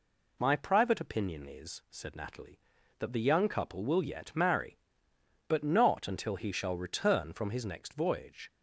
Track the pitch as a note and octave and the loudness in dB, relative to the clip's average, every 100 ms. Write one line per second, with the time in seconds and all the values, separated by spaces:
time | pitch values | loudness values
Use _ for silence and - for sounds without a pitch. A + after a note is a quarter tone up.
0 | _ _ _ _ B2+ C#3+ - G3 A#3 A3+ | _ _ _ _ 2 2 4 4 6 2
1 | D3+ A2+ F#2+ D#2 C#2 C#2 D2+ - _ - | 2 0 0 -2 -10 -12 -12 -14 _ -12
2 | - C#2 C#2+ - C2 - _ _ _ _ | -10 -8 -10 -10 -16 -18 _ _ _ _
3 | A2 B2 A#2 E3 G#3 - - F2 A2 F3 | -4 0 4 4 2 0 -2 -4 0 0
4 | C3 C#2+ - D#3 F3+ B2+ B1 _ _ _ | 0 -6 -8 0 2 2 -2 _ _ _
5 | _ _ _ _ _ D3+ D3 F#3 A#3+ - | _ _ _ _ _ 0 4 4 4 2
6 | - F#2 - F#2+ G#2 - F#2 F2+ F2+ - | -6 -4 -4 -4 -4 -2 -2 -2 -4 0
7 | G#3 C3+ D2 - G#2 A#2+ A2+ E2+ - C#3 | 2 2 0 -6 -4 -4 -6 -8 -10 -4
8 | F3 - - - - _ | -2 -2 -6 -16 -18 _